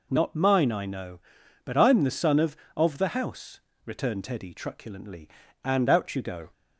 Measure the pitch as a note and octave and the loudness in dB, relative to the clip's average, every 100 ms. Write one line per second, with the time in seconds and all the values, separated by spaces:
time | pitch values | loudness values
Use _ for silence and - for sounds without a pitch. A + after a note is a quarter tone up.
0 | _ C3 E3+ D#3 F#3+ G3 C3+ G#2+ G2+ F#2+ | _ 0 0 2 4 4 4 0 -4 -6
1 | F#2 F2+ _ _ _ _ - B2+ A3 A#3+ | -10 -14 _ _ _ _ -2 4 6 6
2 | C3+ - D#3+ D3 D#3+ - - - D#3+ C#3 | 2 0 2 4 2 -4 -14 0 0 2
3 | F#3 B3+ F#3+ - - - _ _ - G#2+ | -2 -2 -6 -10 -18 -20 _ _ -12 -4
4 | B2+ G2+ F#2 A#2 F#2+ - C#3+ - A#2 G2 | -2 -4 -6 -8 -8 -8 -10 -10 -12 -12
5 | G#2 F2 D#2 - - _ C3+ C3 B2 E3+ | -10 -12 -14 -20 -20 _ -2 0 4 2
6 | - C#3 A#2 F2 D#2 _ _ | 2 -6 -6 -8 -12 _ _